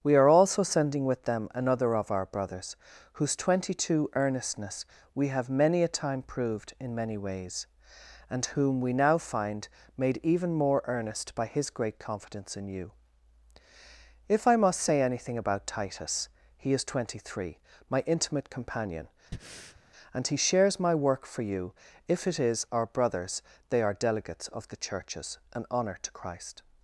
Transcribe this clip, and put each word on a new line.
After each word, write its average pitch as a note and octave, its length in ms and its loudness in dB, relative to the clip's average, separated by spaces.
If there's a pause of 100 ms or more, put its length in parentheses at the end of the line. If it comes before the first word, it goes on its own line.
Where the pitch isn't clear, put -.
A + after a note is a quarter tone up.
We D3 120 6
are C#3 140 10
also F#3 340 8
sending D3 420 2
with B2+ 200 0
them A2+ 280 0
another B2+ 420 2
of G#2+ 140 0
our F#2+ 160 0
Brothers, F#2+ 500 -6 (380)
whose - 220 -2
twenty - 500 0
two D3+ 300 2
earnestness C3 680 -2 (300)
we C#3+ 140 0
have C3 200 -2
many D3+ 360 4
a E3+ 40 2
time C3+ 360 -4
proved A2+ 560 -4
in B2 160 -6
many A2+ 240 -4
ways, F#2+ 480 -6 (600)
and B2+ 160 -4
whom C3+ 380 2
we B2+ 120 0
now C#3+ 260 4
find G#2 480 -4 (280)
made C3 280 0
even E3+ 320 2
more C#3 320 2
earnest A#2 480 -4
by A#2 100 -2
his C#3+ 240 -4
great A2 300 -4
confidence G#2 580 -10
in G2+ 100 -8
you. F#2+ 260 -8 (1300)
If G#3+ 200 2
I A#3+ 80 8
must G3 240 4
say D3 240 2
anything B2 340 -2
about G2+ 300 -2
Titus, - 600 -6 (280)
he C3+ 160 -2
is C3+ 100 0
twenty - 420 -6
three F2+ 340 -8 (280)
my C3 200 -2
intimate D#3 420 -2
companion, G2+ 580 -6 (1080)
and B2+ 120 -4
he D3 100 -2
shares F#3+ 420 4
my F3 160 2
work C#3 320 0
for - 160 -6
you; F#2+ 320 -4 (320)
if F3+ 180 0
it E3+ 140 -2
is A#2 320 2
our A#2 160 0
Brothers, F#2+ 560 -2 (260)
they A#2+ 140 2
are G2+ 100 2
delegates A2 540 -2
of - 220 -12
the G#2 80 -12
Churches, - 600 -8 (160)
an A#2 160 -6
honour A2+ 320 -2
to - 80 -10
Christ. - 540 -14 (200)